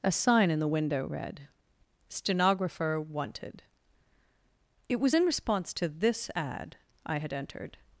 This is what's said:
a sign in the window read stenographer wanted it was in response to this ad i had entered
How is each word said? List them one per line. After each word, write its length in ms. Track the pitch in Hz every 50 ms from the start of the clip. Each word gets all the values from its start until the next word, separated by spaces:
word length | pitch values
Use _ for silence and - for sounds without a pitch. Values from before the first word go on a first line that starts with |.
| -
a 80 | 196
sign 380 | 180 - - 254 240 233 202 175
in 100 | 160 151
the 80 | 151
window 380 | 151 156 156 156 147 143 135 135
read 420 | - 147 147 - - - - 143 - _ _ _ _ _ _ _ _ _ _ _ _
stenographer 920 | - - _ - 185 180 180 190 196 185 190 180 - - 165 156 156 156
wanted 640 | 156 156 151 147 143 104 - - - - - - _ _ _ _ _ _ _ _ _ _ _ _ _ _ _ _ _ _ _ _ _ _ _ _ _ -
it 100 | 247 208
was 160 | 269 269 285
in 100 | 330 359
response 500 | 359 - - - - 214 190 175 - -
to 160 | - 180 160
this 420 | 147 160 190 233 226 - - - -
ad 420 | 175 151 131 - - - 160 - - _ _ _ _ _
i 140 | - 151
had 160 | 147 151 151
entered 460 | 143 139 143 - - - 98 - - - _ _ _ _